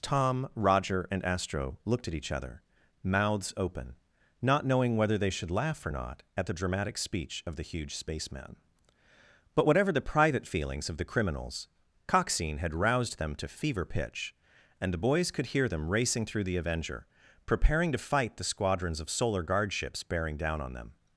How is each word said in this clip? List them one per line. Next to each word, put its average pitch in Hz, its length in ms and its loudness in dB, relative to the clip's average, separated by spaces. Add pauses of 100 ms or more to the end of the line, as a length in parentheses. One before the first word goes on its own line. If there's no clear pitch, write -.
Tom, 131 540 0
Roger, 95 560 4
and 95 120 0
Astro 78 640 -2
looked 117 220 0
at 82 60 -4
each 71 180 -6
other, 65 320 -6 (400)
mouths 101 520 2
open, 69 400 -4 (460)
not 135 240 4
knowing 127 320 4
whether 107 200 4
they 98 120 2
should 87 220 -4
laugh 135 340 -2
or 80 60 -2
not 64 340 -6 (140)
at 95 80 0
the - 80 -4
dramatic 95 440 -2
speech - 480 -4
of 80 120 -6
the 80 60 -8
huge 78 320 -6
spaceman. - 600 -8 (1000)
But 147 120 6
whatever 185 260 6
the 139 100 2
private 151 440 2
feelings 71 420 -4
of 80 100 -6
the 85 80 -2
criminals, 71 600 -2 (380)
Coxine 76 540 0
had 80 160 -2
roused 113 420 0
them 78 180 -4
to - 120 -8
fever 117 380 -4
pitch - 480 -4 (460)
and 95 140 0
the 85 40 -2
boys 143 340 2
could 135 160 -4
hear 135 200 2
them 80 220 0
racing 117 340 2
through 104 200 -2
the 90 140 0
Avenger, 82 500 -4 (400)
preparing 156 440 4
to 123 60 0
fight 131 400 0
the 92 60 -8
squadrons 90 560 0
of 80 100 -8
Solar 107 320 0
Guard 95 320 0
ships - 300 -6
bearing 80 340 -2
down 78 240 -2
on 64 120 -8
them. 60 200 -12 (220)